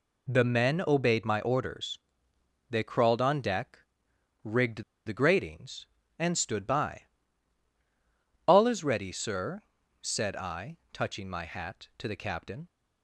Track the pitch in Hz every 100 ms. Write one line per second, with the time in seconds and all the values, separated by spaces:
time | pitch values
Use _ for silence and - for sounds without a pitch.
0 | _ _ - 123 123 120 123 160 180 143
1 | 123 113 107 107 117 127 - - - -
2 | _ _ _ _ _ _ _ 113 - -
3 | 117 117 127 147 113 95 123 - _ _
4 | _ _ _ _ 107 117 123 110 104 _
5 | - 104 147 190 82 80 123 - - _
6 | _ - 170 170 - 107 98 143 110 -
7 | _ _ _ _ _ _ _ _ _ _
8 | _ _ _ _ - 190 233 220 147 110
9 | 95 - - 95 104 196 _ _ _ _
10 | - - 104 - 90 82 117 170 _ -
11 | 120 - 95 87 82 92 85 - - -
12 | 113 101 104 85 - 107 170 _ _ _